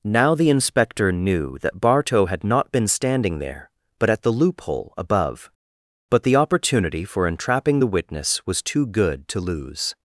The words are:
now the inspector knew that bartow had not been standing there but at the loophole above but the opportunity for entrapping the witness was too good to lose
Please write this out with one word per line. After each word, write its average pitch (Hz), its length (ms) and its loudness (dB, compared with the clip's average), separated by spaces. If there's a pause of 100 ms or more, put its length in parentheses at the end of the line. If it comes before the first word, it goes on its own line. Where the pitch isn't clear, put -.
now 120 300 4
the 160 160 4
inspector 120 640 2
knew 87 480 -2
that - 200 -4
bartow 120 460 2
had 90 180 -6
not 113 280 0
been 113 160 0
standing 120 500 -2
there 71 320 -10 (300)
but 110 100 2
at 110 140 0
the 120 80 2
loophole 117 680 -2
above 87 540 -2 (580)
but 120 140 4
the 131 120 2
opportunity 104 720 0
for 92 220 -2
entrapping 131 540 0
the 127 120 2
witness - 560 -4
was 92 160 -4
too 143 240 -2
good 90 400 -2
to - 140 -6
lose 80 560 -6 (220)